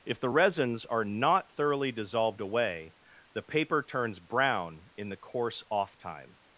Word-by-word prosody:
If 120 -2 -4
the 130 - -1
resins 125 - +3
are 115 -2 0
not 110 - +2
thoroughly 140 -2 0
dissolved 110 -1 -1
away 90 -7 -2 0.4
the - - -5
paper 155 -1 +1
turns 120 -8 -4
brown 85 -4 0
in 105 0 -8
the 95 - -9
course 120 -2 -5
off 100 -2 -2
time. - - -14
115 Hz, 155 wpm, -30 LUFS, 100-135 Hz, 0.4 s, resins